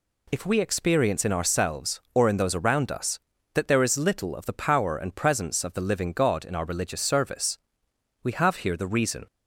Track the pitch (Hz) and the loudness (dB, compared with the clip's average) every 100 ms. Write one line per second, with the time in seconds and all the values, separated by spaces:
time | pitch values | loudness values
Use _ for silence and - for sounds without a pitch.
0 | _ _ _ 139 180 220 185 - 175 165 | _ _ _ -6 0 0 0 -2 2 4
1 | 113 92 107 92 85 - 92 71 67 - | 4 2 0 0 0 0 0 -2 -6 -8
2 | _ 123 117 101 92 92 104 139 131 60 | _ 4 4 4 0 2 0 0 -2 -4
3 | - - _ _ _ - - 135 127 139 | -6 -8 _ _ _ -4 4 4 4 2
4 | 170 196 90 67 - - - 143 95 78 | 0 -2 -6 -6 -8 -4 2 2 2 -2
5 | 90 - 151 131 82 - 90 98 92 98 | -6 0 0 0 -2 -4 -4 -4 -2 0
6 | 87 85 131 80 - 87 82 87 90 - | -2 2 2 0 -4 -6 -4 -4 -4 -4
7 | - 143 131 - - - _ _ _ _ | 0 0 0 -4 -6 -6 _ _ _ _
8 | _ _ 127 - 170 - 95 85 92 117 | _ _ -6 0 0 0 -4 -2 0 0
9 | 110 65 - _ | 0 -4 -12 _